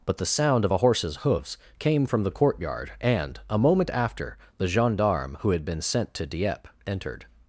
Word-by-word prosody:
But - - -2
the - - -4
sound 140 -7 +3
of 95 - +1
a 95 - +4
horse's 110 - +2
hoofs - - -1 0.2
came 150 -3 +2
from 120 -4 0
the 95 - -1
courtyard 90 - -1
and, 115 - 0
a 105 - 0
moment 170 - +4
after, 120 -1 -3 0.2
the 95 - -1
gendarme 105 - +1
who 105 - +1
had 85 -5 0
been 80 -2 -5
sent - - 0
to - - -4
Dieppe - - -4 0.2
entered. 100 -2 -7
105 Hz, 195 wpm, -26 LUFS, 90-125 Hz, 0.2 s, a